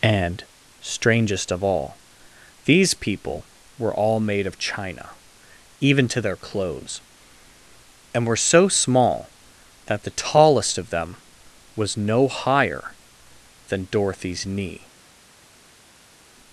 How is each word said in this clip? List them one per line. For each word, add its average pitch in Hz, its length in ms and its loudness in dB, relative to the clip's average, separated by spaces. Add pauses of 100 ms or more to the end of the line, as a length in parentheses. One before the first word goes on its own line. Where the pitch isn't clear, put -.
And, 95 400 0 (380)
strangest 113 680 0
of 92 120 -4
all, 87 340 -2 (680)
these 175 280 4
people - 520 -6 (320)
were 113 160 -4
all 110 260 0
made 101 280 -2
of 90 100 -10
china, - 480 -8 (760)
even 139 300 4
to 123 120 -4
their 101 140 -4
clothes, - 680 -8 (1120)
and 120 120 0
were 113 100 0
so 175 320 6
small 123 640 2 (560)
that 104 160 -2
the 98 80 -8
tallest 151 680 4
of 87 120 -8
them 85 260 -4 (600)
was 104 220 -2
no 110 300 2
higher 123 560 0 (840)
than 95 220 -4
Dorothy's 95 540 -2
knee. 95 360 -6 (1700)